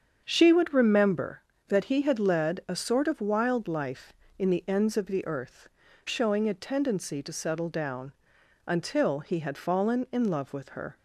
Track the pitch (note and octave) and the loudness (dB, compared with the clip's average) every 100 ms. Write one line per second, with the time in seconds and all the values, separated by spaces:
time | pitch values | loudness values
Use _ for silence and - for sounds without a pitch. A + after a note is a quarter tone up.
0 | _ _ - - E4+ E4+ E4+ C4+ A3+ G#3 | _ _ -6 6 6 6 4 4 6 6
1 | G3+ E3+ - - _ _ _ G3+ - C4+ | 4 2 -6 -10 _ _ _ 0 2 0
2 | C#4+ A3+ G3 E3+ D#3 F#3 - F3 - A#3+ | 2 2 2 2 0 -4 -8 -8 -2 0
3 | D4+ - G3+ G#3 A#3+ B3 F#3 D#3+ C#3 C#3 | 0 -2 -2 0 0 -2 -2 -4 -4 -8
4 | - _ _ - F#3+ F3 - G3 G#3+ G#3+ | -14 _ _ -2 0 0 0 0 0 0
5 | F#3+ F#3+ - D3 B2+ - - _ _ _ | -2 -6 -4 -6 -8 -16 -20 _ _ _
6 | - - A3 G#3 G#3+ G3 - C#4 C4+ F#3+ | -10 -2 0 2 0 -4 -4 -2 0 -2
7 | - C#3+ C#3+ D#3 E3+ D#3+ E3+ D#3+ C#3+ B2+ | -4 -8 -8 -6 -4 -4 -4 -4 -4 -6
8 | C3+ _ _ _ _ _ - F3 - D4 | -10 _ _ _ _ _ -2 -2 0 0
9 | A#3 C#3 - E3+ D3 C#3+ - F#3 G#3 A#3+ | 2 0 -2 -4 -4 -6 -2 0 0 0
10 | B3 B3 A3+ D3+ C3+ C#3 - - - - | -2 -2 0 -2 -4 -10 -10 -10 -12 -12